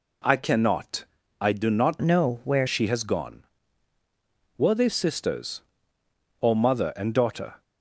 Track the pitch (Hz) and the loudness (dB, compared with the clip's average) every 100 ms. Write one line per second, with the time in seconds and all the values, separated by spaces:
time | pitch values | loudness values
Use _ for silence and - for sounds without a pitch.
0 | _ _ - 135 - 117 113 85 - - | _ _ 2 2 2 2 2 0 -4 -14
1 | - _ _ _ 104 104 110 107 131 165 | -16 _ _ _ -2 0 0 2 0 0
2 | 160 175 139 120 131 139 127 - 107 117 | 2 2 2 -2 -2 -2 0 -2 -2 -2
3 | 107 92 62 57 _ _ _ _ _ _ | -2 -4 -4 -14 _ _ _ _ _ _
4 | _ _ _ _ _ - 151 220 247 - | _ _ _ _ _ -2 0 2 0 0
5 | 170 - - 64 - - _ _ _ _ | -2 -2 -4 -4 -10 -14 _ _ _ _
6 | _ _ _ _ 120 110 120 127 82 - | _ _ _ _ 0 2 2 2 -2 -4
7 | 104 117 120 - 107 - _ _ | -2 0 0 -4 -14 -14 _ _